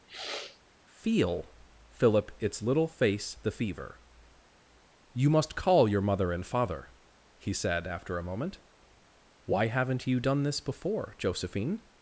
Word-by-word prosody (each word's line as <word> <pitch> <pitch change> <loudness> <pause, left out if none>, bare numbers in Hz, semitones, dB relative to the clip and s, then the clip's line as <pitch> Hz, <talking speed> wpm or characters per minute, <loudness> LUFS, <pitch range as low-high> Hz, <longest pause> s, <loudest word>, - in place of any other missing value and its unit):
"Feel, 225 -1 0 0.5
Philip - - +4
its - - -3
little 145 +8 +3
face 105 -10 0
the - - -3
fever" - - -6 1.1
"You 135 +4 +4
must 155 0 +4
call 185 -7 +6
your 100 -1 +2
mother 100 -2 +1
and 90 +1 -4
father," 120 - -2 0.5
he - - -5
said 85 +1 -1
after 90 0 -6
a 85 - -5
moment. 90 +1 -6 0.8
"Why 110 - +2
haven't 130 +1 -1
you 125 -1 +2
done 140 +2 +2
this 145 0 0
before, - - -4
Josephine?" 100 - -2
120 Hz, 130 wpm, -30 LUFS, 95-145 Hz, 1.1 s, call